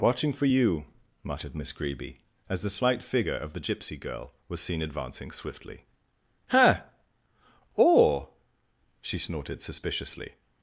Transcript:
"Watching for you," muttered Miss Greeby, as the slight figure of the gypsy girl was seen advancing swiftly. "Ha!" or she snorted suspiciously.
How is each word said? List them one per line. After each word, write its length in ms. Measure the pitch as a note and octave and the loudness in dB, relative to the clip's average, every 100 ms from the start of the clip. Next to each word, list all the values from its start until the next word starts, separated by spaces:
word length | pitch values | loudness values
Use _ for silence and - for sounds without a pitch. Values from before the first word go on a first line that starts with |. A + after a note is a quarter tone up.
"Watching 320 | A2+ B2+ D3+ | 2 2 -2
for 140 | - | 0
you," 400 | C#3 C3 A#2+ D#2 C#2+ _ _ _ | 2 4 4 2 -6 _ _ _
muttered 300 | - C#2+ C#2+ | -8 -8 -6
Miss 200 | D2+ C#2 | -8 -8
Greeby, 480 | - D2 C2 C2 - _ _ _ | -6 -6 -6 -10 -14 _ _ _
as 140 | F#2 | -4
the 80 | G2+ | 0
slight 340 | - B2 B2+ | 2 2 0
figure 320 | - B2+ E2+ | -2 -2 0
of 160 | C2 D2+ | -4 -6
the 80 | E2+ | -6
gypsy 400 | F#2 G#2 - C#2+ | -6 -4 -6 -8
girl 320 | C2+ A#1 B1 _ _ | -8 -8 -12 _ _
was 140 | F2 | -4
seen 200 | - E2 | -2 -2
advancing 480 | D#2+ C#2+ B1+ - C2 | -2 -4 -8 -8 -10
swiftly. 540 | - D#2 - - G1+ _ _ _ _ _ _ _ | -8 -8 -10 -16 -16 _ _ _ _ _ _ _
"Ha!" 340 | B3+ A#3 F2+ - _ _ _ _ _ _ _ _ | 6 6 4 -4 _ _ _ _ _ _ _ _
or 540 | - D4 E4+ E2+ C#2 C#2 _ _ _ _ _ _ _ | 4 8 8 6 4 -6 _ _ _ _ _ _ _
she 160 | - F2 | -6 -4
snorted 440 | - D#2+ C#2+ D2 | -4 -4 -6 -8
suspiciously. 760 | - D#2+ E2+ - - - - _ _ _ | -6 -4 -4 -6 -6 -8 -10 _ _ _